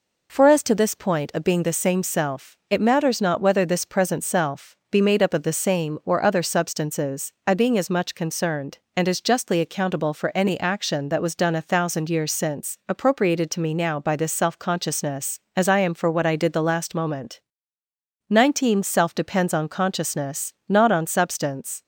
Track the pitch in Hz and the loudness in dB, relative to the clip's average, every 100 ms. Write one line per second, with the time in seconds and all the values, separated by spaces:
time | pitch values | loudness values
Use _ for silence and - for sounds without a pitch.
0 | _ _ _ - 277 302 - 202 220 - | _ _ _ 6 8 6 4 2 2 0
1 | 202 165 143 160 170 175 165 160 190 180 | -2 -2 -2 -2 0 2 0 0 0 0
2 | 185 175 147 131 - _ _ 202 220 269 | -2 -2 -2 -6 -12 _ _ 0 4 4
3 | 285 220 190 170 196 196 175 180 - 202 | 2 0 0 2 2 2 0 -2 -2 0
4 | 185 160 - 185 151 143 - _ _ 202 | 0 -2 -2 0 0 -4 -16 _ _ 2
5 | 202 208 190 165 160 160 - 180 156 151 | 4 4 2 2 -2 -2 0 0 -2 -4
6 | - 175 208 180 165 175 170 - 151 - | -2 2 2 0 0 -2 -2 -4 -4 -2
7 | 143 139 - _ - 190 240 226 165 180 | -4 -4 -10 _ -2 2 2 2 0 -2
8 | 180 - 175 - 175 151 139 - _ - | -4 -6 -6 -4 -4 -4 -8 -14 _ -2
9 | 180 180 - 247 - 170 165 - 185 175 | 0 0 0 0 2 0 0 -2 -2 0
10 | 156 151 165 - 196 175 180 202 - 151 | -2 -2 -4 0 -2 0 -4 -4 -4 -4
11 | 143 156 170 - 175 165 - 180 175 170 | -2 -2 -2 -2 -2 -2 -2 -2 0 -4
12 | 160 165 151 - 160 143 - - - 190 | -2 -2 -2 -2 -4 -4 -10 -12 -8 0
13 | 262 269 190 170 160 - 160 160 170 147 | 0 2 2 2 -2 -2 -2 -2 -2 -2
14 | 156 151 160 - 170 - - 175 - - | -2 -2 -2 0 -2 -2 -4 -4 -4 -4
15 | 151 139 - - _ - 185 196 185 165 | -4 -6 -8 -10 _ -2 2 2 0 0
16 | 175 160 165 156 165 160 160 165 - 170 | -2 0 0 0 0 0 0 -2 -4 -4
17 | 160 139 131 - _ _ _ _ _ _ | -4 -6 -10 -18 _ _ _ _ _ _
18 | _ _ _ 208 269 285 247 202 190 - | _ _ _ 4 4 2 2 2 2 0
19 | 170 - 160 196 180 160 156 - 190 - | 0 0 -2 0 0 0 -2 -2 -2 -2
20 | 165 160 139 143 - _ - 202 226 175 | -4 -4 -6 -6 -10 _ 2 4 6 4
21 | 160 - 175 - 147 135 - - | 0 0 0 -2 -4 -4 -10 -12